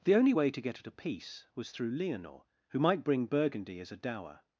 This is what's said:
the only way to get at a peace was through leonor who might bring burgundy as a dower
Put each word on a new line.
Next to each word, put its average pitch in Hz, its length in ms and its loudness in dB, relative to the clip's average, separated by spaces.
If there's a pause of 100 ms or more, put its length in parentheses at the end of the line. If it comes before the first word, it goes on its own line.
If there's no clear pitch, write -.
the 185 120 6
only 254 180 6
way 151 220 4
to 131 100 -8
get 120 160 -6
at - 80 -18
a 113 60 -12
peace - 540 -10 (100)
was 117 160 -10
through 117 180 -4
leonor 113 520 -6 (280)
who 147 100 -2
might 160 240 4
bring 131 220 2
burgundy 110 540 -2
as 90 120 -12
a 107 40 -12
dower 95 440 -10 (200)